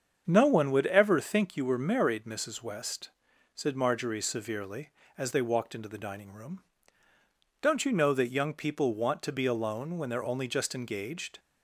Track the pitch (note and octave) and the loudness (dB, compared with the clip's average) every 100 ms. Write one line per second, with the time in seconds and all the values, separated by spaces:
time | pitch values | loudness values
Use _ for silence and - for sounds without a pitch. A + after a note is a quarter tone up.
0 | _ _ - F3+ C#4+ G3+ C#3 C3+ D3 F#3+ | _ _ 6 6 8 6 6 2 6 6
1 | G#3+ D#3+ - G#3 G3 - B2+ B2 D3 B3+ | 6 4 2 0 0 -2 -2 0 0 2
2 | D#3+ A2 A2 A2 - A2 A#2 G#2 - - | 2 0 -4 -8 -8 -8 -10 -10 -8 -10
3 | - _ _ _ _ - D3+ C3+ B2+ A#2+ | -12 _ _ _ _ -4 -4 2 2 2
4 | B2 G#2+ - A#2+ G#2 G#2+ G2 G#2+ D3+ _ | -2 -4 -4 -4 -4 -6 -6 -12 -14 _
5 | _ - C3 C#3 A#2 A#2 - A#2 G#2+ G#2 | _ -8 -2 0 2 0 0 -10 -10 -10
6 | G#2 G2 G2+ G2+ A#2+ F#3+ _ _ _ _ | -10 -10 -14 -16 -14 -14 _ _ _ _
7 | _ _ _ _ _ _ C#4+ D4+ C#4 G3+ | _ _ _ _ _ _ 0 0 0 4
8 | C#3+ C3+ B2 C3 D3 D3 D3+ D3 C3+ G#2+ | 4 4 0 0 -2 -2 -6 0 0 2
9 | A#2 D3+ - C3+ C3 A#2 A2 G#2+ D3 F3 | -2 -2 -4 -2 0 0 -2 -4 -6 -6
10 | C3 A#2+ - B2+ B2+ C#3 - C3 A#2+ G2+ | -4 -4 -2 -4 -2 -4 -4 -6 -6 -6
11 | G#2 F3 - - _ _ | -6 -8 -12 -14 _ _